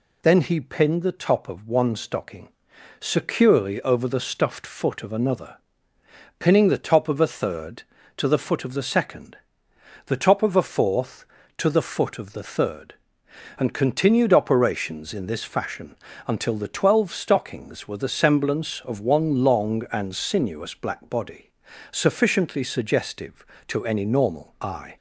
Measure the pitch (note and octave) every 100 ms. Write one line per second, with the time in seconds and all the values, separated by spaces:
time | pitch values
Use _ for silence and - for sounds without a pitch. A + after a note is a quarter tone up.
0 | _ _ E3 F3+ C#3+ E3 - - D3+ E3+
1 | F3+ F3 - B2 - F2+ A2 B2 B2 A2
2 | - - - F#2+ - _ _ _ - -
3 | - - - - A#3 C#3+ G2 G2+ C3+ B2
4 | B2 B2+ - - C#3 - - - D3 -
5 | G2+ A2 B2+ B2 D#2 - _ _ _ _
6 | _ - - _ E3+ G3+ G3+ B2+ - D#3+
7 | D#3 C#3+ D#3+ - G#2 E2+ D#2 A#2+ - _
8 | _ - C3+ D3 - D#3+ C3 C3+ B2+ F#3
9 | - - - - _ _ _ _ - -
10 | - B2+ F#3 G3+ G#3+ F3+ - - G#2+ G2
11 | B2+ - - _ _ - D#3+ D#3 - -
12 | B2 - G2 G#2+ G2 - A2+ D2+ - -
13 | _ _ _ - - - B2+ - C3+ -
14 | F#3+ A#3 A3+ E3+ - C3 A#2+ E2+ - D#2
15 | D2+ G#2+ F#2 A2+ - B2+ - - D#2 _
16 | - - - A2+ - G#2+ G#2 - F#3+ A3
17 | G3 - - G3 - - - - - G#2
18 | C3 - D3+ D3 C#3 D3 D#3+ - - G#2
19 | A2 D3+ D#3+ C3+ C3 A#2 G#2+ A2+ A#2+ A2
20 | G2 F#2 - G3+ A#2 D2+ E2+ - G#2+ -
21 | - A#2+ G#2 - _ _ _ - - -
22 | D#3 - A#3 - E3+ D3 B2+ - A2 C3+
23 | - - D#2 _ - - - A2+ A#2 G#2+
24 | G2+ C3 A#2+ D#2+ C#2+ _ G2+ E2 C#2 -